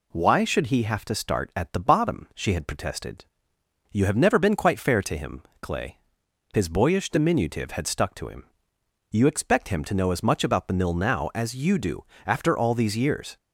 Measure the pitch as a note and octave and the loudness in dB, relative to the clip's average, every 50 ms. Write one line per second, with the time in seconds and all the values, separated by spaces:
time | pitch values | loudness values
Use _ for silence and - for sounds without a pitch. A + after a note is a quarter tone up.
0 | _ _ - E2+ E2 G2 A#2+ E3+ A3+ - - G#3+ D#3 G#2+ C3+ B2 A2 G#2+ A2 G#2 | _ _ -4 2 4 4 4 4 2 2 0 0 0 2 0 0 0 0 -4 -4
1 | - - A2 - - - C#2+ B1 C#2 - _ F#2+ F2 - - F2+ F2 - D#3 G#3 | -4 -4 -4 -4 -2 -2 -2 -2 -4 -4 _ -8 -6 -4 -4 -2 4 4 4 4
2 | A#3+ - - - - _ _ - - A2+ F#2 E2+ D2 - D2 - - D2 - - | 4 -2 -4 -8 -12 _ _ -4 -2 0 0 0 -2 -6 -10 -8 -8 -8 -8 -8
3 | - A#1+ G#1 - - _ _ _ _ _ _ _ _ _ _ _ _ _ - G#2 | -10 -12 -14 -14 -20 _ _ _ _ _ _ _ _ _ _ _ _ _ 0 2
4 | F#2+ G2 G2 A2+ D#3+ G#3+ A#3 G3+ D#3+ G#3 G#3+ - - F3+ C3+ - - D3 B2 G2+ | 2 2 4 4 4 4 4 4 4 2 0 2 2 0 0 2 0 2 2 2
5 | F#2 - F2 D#2 D#2 B1 A#1+ C2+ _ _ _ _ - - E2+ C2 A#1+ C#2 - _ | 0 -2 -6 -6 -8 -10 -10 -14 _ _ _ _ -8 -6 -6 -6 -6 -10 -14 _
6 | _ _ _ _ _ _ _ _ _ _ - A2 G2 D#2+ D#2+ F#2 A2+ D#3 F#3 G3 | _ _ _ _ _ _ _ _ _ _ -2 -2 -2 0 2 2 4 4 2 0
7 | - - - E3 D3+ E3 F3 C#3 F2 D2 - C#2 C2 - - - D#2 - - - | -2 -2 0 2 2 4 2 2 0 0 -2 -8 -8 -6 -6 -8 -6 -6 -2 -2
8 | G#2 - _ - - A1+ G1+ B1+ - _ _ _ _ _ _ _ _ _ _ _ | -2 -2 _ -12 -12 -12 -12 -14 -18 _ _ _ _ _ _ _ _ _ _ _
9 | _ _ - G#2+ B2 D3+ - - - _ A#3 C4 - - G2 D#2 C#2+ - G2+ F#2 | _ _ 2 4 4 4 2 0 0 _ 0 0 0 -4 -4 -4 -4 -2 -2 0
10 | F#2 F#2 F2+ F2 - A2 D3+ - - B2+ A#2 F#2+ - - F#2+ F2+ F#2 F2 E2+ E2+ | 0 0 0 0 0 0 0 0 0 0 0 -2 0 -2 0 0 0 0 0 0
11 | F#2+ A#2 B2+ D2+ C#2+ - - A2+ A#2 A#2 A#2+ C3 C#3 F3+ G3+ F3 G#2+ F2 A#1 G1+ | 0 -2 -2 -2 -4 -6 -4 -6 -6 -6 -6 -4 0 0 0 0 0 -4 -4 -6
12 | - _ - - - - A2 - - E3 - - A#2 A#2 A#2+ A#2 A#2 G#2+ G2 A2+ | -12 _ -20 -12 -4 -4 -4 0 0 0 0 2 0 0 2 2 0 0 0 0
13 | B2+ D3 - - - - - _ _ _ | -2 -2 -2 -4 -8 -14 -18 _ _ _